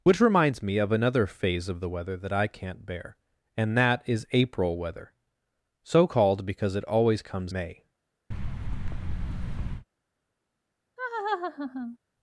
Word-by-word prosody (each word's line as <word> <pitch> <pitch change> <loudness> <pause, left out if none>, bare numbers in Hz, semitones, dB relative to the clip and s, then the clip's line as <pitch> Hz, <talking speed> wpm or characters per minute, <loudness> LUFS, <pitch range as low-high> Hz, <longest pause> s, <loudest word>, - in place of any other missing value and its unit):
Which 185 +5 +7
reminds 175 - +6
me 100 +1 -1
of 105 0 +1
another 115 0 +3
phase 90 -1 -2
of 90 -2 -5
the 90 -1 -5
weather 90 +2 -6
that 95 +1 -7
I 100 +1 +2
can't 95 -3 -12
bear, - - -10 0.4
and 110 +1 0
that 125 0 +5
is 120 -1 -1
April 120 -9 +2
weather 85 -1 -9 0.7
(so 170 +2 +6
called 100 - +3
because 100 0 -3
it 100 - -2
always 110 0 +3
comes 90 -1 -8
May). 90 -1 -7
105 Hz, 125 wpm, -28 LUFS, 95-120 Hz, 0.7 s, Which